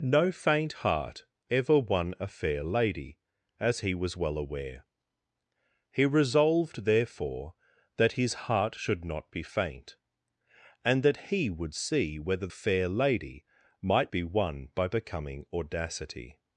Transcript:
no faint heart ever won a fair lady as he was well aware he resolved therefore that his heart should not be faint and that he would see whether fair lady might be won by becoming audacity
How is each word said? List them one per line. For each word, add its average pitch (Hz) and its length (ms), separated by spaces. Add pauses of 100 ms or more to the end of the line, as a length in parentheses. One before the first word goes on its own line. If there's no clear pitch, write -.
no 147 280
faint 156 500
heart 76 440 (260)
ever 131 260
won 92 420
a 95 80
fair 73 360
lady 85 560 (400)
as 117 220
he 98 120
was 90 240
well 78 180
aware 71 480 (1080)
he 135 160
resolved 151 760
therefore 85 680 (440)
that 113 160
his - 360
heart 110 240
should 87 320
not 78 240
be 85 140
faint - 540 (840)
and 127 200
that - 260
he 170 220
would 80 240
see 82 420
whether 92 320
fair 92 380
lady 95 580 (360)
might 101 320
be 90 100
won 82 540
by 92 100
becoming 76 680
audacity 80 880 (160)